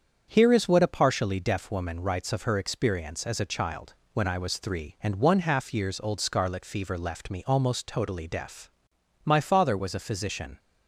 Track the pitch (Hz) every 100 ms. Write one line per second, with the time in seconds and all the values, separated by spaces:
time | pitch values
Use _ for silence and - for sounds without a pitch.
0 | _ _ _ 214 233 240 - 175 175 -
1 | 139 - 104 95 90 95 - 98 87 85
2 | 92 92 - 113 - 101 - - 123 90
3 | 76 82 - 110 104 - 90 80 - _
4 | _ - 95 90 90 - - 87 76 _
5 | 107 98 143 196 165 135 - 117 95 -
6 | 110 104 - 104 92 90 - 104 95 90
7 | 85 82 - 92 - 135 127 123 - -
8 | 101 90 80 90 67 - - _ _ _
9 | _ _ - 151 - 190 165 98 95 98
10 | - 98 98 - 71 69 _ _